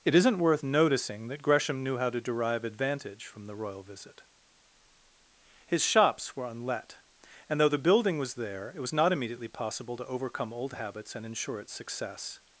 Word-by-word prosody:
It - - +4
isn't 200 +3 +7
worth 160 -3 +4
noticing 135 -7 +2
that 140 +3 -8
Gresham 145 -2 +3
knew 130 -1 -1
how 125 0 +1
to 120 0 -3
derive 115 -1 -1
advantage 115 -1 -4
from 105 -1 -15
the 105 0 -11
royal 100 -2 -8
visit 100 0 -17 1.4
His - - +2
shops - - +5
were 130 - -5
unlet; 120 +1 -6 0.5
and 150 0 +1
though 150 - +7
the 145 - +2
building 190 - +5
was 135 -3 -3
there 100 -5 -7
it - - -11
was 125 -2 -3
not 155 +4 +5
immediately 120 -6 -4
possible 115 +2 -6
to 125 - -8
overcome 125 -3 -5
old 125 +3 -6
habits 105 -2 -9
and 115 -1 -9
ensure 115 -1 -5
its - - -13
success. - - -7
125 Hz, 180 wpm, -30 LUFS, 115-145 Hz, 1.4 s, isn't